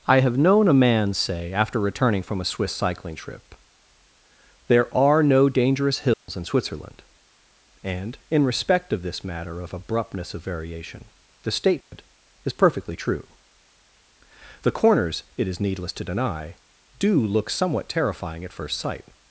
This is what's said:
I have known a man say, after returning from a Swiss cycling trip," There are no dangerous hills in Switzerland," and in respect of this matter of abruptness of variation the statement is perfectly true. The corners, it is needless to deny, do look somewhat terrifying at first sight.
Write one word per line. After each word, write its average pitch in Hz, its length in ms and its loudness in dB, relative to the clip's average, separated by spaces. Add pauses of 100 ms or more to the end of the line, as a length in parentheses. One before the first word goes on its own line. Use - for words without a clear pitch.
I 131 140 6
have 127 160 2
known 196 300 6
a 160 60 6
man 113 400 4
say, 87 400 -4
after 107 260 0
returning 101 440 0
from 98 180 -6
a 87 40 -6
Swiss - 260 -4
cycling 90 420 -4
trip," - 400 -16 (1120)
There 120 300 4
are 143 240 4
no 139 260 6
dangerous 135 520 2
hills - 360 -2
in 90 80 -6
Switzerland," - 600 -4 (800)
and 95 340 -6 (140)
in 151 120 2
respect 156 500 0
of 90 100 -4
this 87 200 -8
matter 85 360 -8
of 90 160 -10
abruptness 98 580 -6
of 87 100 -10
variation 82 640 -10 (380)
the 113 80 -2
statement - 500 -2 (440)
is - 160 -2
perfectly 104 340 2
true. - 320 -4 (1400)
The 120 80 2
corners, 117 540 2 (120)
it 110 100 0
is 92 120 -6
needless 95 340 -4
to 98 120 -10
deny, 87 500 -6 (420)
do 196 260 2
look 104 280 0
somewhat 160 360 -2
terrifying 90 560 -4
at 90 100 -12
first - 260 -8
sight. 107 260 -8 (240)